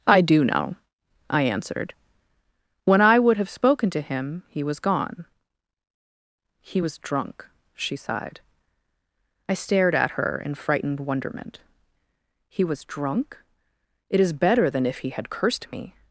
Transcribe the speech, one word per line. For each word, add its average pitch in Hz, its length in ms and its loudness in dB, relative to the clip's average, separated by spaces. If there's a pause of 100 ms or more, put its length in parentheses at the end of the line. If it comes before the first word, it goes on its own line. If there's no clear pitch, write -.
"I 185 160 8
do 156 220 4
know," 117 320 -2 (540)
I 147 140 0
answered; - 500 -4 (920)
"when 190 160 6
I 220 180 8
would 233 180 4
have 202 120 -4
spoken 254 420 2
to 151 100 -4
him 139 480 -6
he 147 140 -6
was 147 160 -4
gone." 175 460 -4 (1300)
"He - 220 -4
was 165 180 -4
drunk," - 480 -6 (300)
she - 220 -8
sighed. - 440 -8 (1080)
I 196 40 0
stared 185 420 2
at 131 160 2
her - 340 -4
in 147 100 -4
frightened 143 460 -2
wonderment. - 600 -6 (880)
"He - 160 -2
was 160 200 -4
drunk 143 540 -4 (720)
it 190 120 2
is 180 120 2
better 175 380 2
than 131 160 0
if 127 120 -4
he 131 100 -6
had - 200 -8
cursed - 420 -4
me. 123 240 -14 (160)